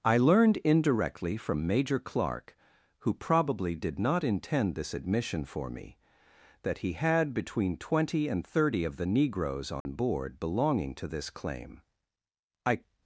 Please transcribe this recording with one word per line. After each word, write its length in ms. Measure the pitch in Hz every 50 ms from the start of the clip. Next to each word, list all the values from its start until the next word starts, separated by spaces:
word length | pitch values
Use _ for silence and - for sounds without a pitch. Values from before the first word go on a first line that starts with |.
| -
I 140 | 113 113
learned 400 | 120 123 147 180 220 233 220 208
indirectly 800 | - - 156 156 165 151 156 127 107 90 71 - - - 85 98
from 300 | 113 - - 95 76 80
Major 320 | 85 98 127 139 - 143 127
Clark, 580 | - - - 127 95 69 60 62 _ - _ _ _ _ _ _ _ _ _ _
(who 140 | - 117 101
probably 640 | - - - 165 165 160 143 123 95 95 87 85
did 240 | 80 85 85 73 85
not 240 | 101 127 165 180 160
intend 500 | 127 101 90 - - 160 139 110 92 71
this 220 | 80 76 - -
admission 500 | 71 65 90 101 120 117 - - 82 71
for 240 | - - 78 69 64
me,) 300 | 60 57 - 52 - _ _ _ _ _ _ _ _ _ - - _ _ -
that 160 | 95 85 -
he 140 | - 92 82
had 420 | 82 151 165 165 165 160 147 120
between 420 | 110 82 - - 120 101 92 85
twenty 500 | - - - 160 156 160 151 - 156 151
and 180 | 143 113 90 -
thirty 380 | - - 165 156 151 123 92 82
of 140 | 80 71
the 80 | 67 87
negroes 680 | 90 101 131 151 135 98 92 80 71 67 69 67 -
on 200 | 78 69 - 69
board 480 | 69 80 120 127 90 69 65 65 64 -
belonging 560 | 85 82 87 110 139 156 143 104 71 67 -
to 120 | - -
this 220 | 78 80 76 71 -
claim." 540 | _ - - 87 67 62 64 64 60 - _ _ _ _ _ _ _ _ _ _ _ _ _ _ _ _ _
"I 160 | 123 120 - _ _ _ _ _